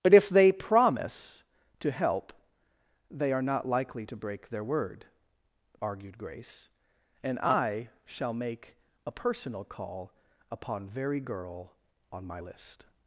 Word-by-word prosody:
"But 185 +1 +7
if 205 0 +12
they 190 0 +10
promise 225 +5 +2 0.4
to - - 0
help - - -1 0.8
they 145 -5 -1
are 130 - 0
not 135 0 -1
likely 125 -2 -2
to 115 - -11
break 105 -1 -9
their 105 -3 -6
word," - - -3 0.8
argued 100 -2 -7
Grace, - - -13 0.5
"and 130 -2 -3
I 110 +2 +1 0.2
shall 120 -4 -5
make 115 0 -7 0.3
a - - -6
personal - - -4
call 90 +1 -11 0.4
upon 100 -1 -7
very 135 +6 -3
girl 90 -6 -9 0.4
on 95 +1 -11
my 85 0 -10
list." 85 +1 -15
120 Hz, 135 wpm, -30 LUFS, 100-135 Hz, 0.8 s, if